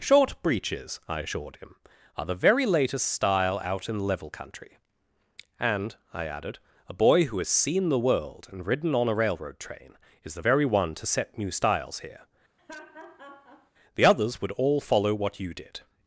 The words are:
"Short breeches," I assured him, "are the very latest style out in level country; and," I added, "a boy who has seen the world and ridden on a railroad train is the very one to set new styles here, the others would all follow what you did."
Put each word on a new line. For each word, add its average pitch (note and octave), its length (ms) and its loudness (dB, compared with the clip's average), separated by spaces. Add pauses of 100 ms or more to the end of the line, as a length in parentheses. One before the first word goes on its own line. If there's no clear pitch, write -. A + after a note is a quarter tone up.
"Short C4+ 400 4
breeches," F2+ 680 -2
I D#2+ 120 -2
assured D2+ 380 -8
him, - 180 -18 (420)
"are D#2 80 -4
the F2 80 -2
very G3 320 4
latest D3 420 2
style F#2+ 560 2
out F#2+ 240 -4
in A2 120 -4
level F#2+ 320 -2
country; - 480 -16 (800)
and," A2 360 -2 (160)
I E2+ 140 -6
added, D#2 320 -8 (320)
"a - 40 -12
boy C3 320 6
who A2 120 -4
has F2 120 -2
seen F3+ 400 2
the C3+ 100 2
world A2 520 0
and F#2 140 -10
ridden D3 300 0
on A#2+ 120 4
a A2+ 60 2
railroad E2+ 460 -2
train - 380 -16 (260)
is D#2 100 -12
the E2 80 -10
very C3 260 2
one F#2+ 300 2
to - 100 -12
set - 320 -2
new G2+ 140 -4
styles E2+ 480 0
here, - 280 -16 (1700)
the A#2+ 100 4
others B2 340 2
would G2 120 -6
all C#3 280 0
follow G#2+ 340 2
what G2+ 240 -4
you F2 160 -8
did." - 280 -16 (240)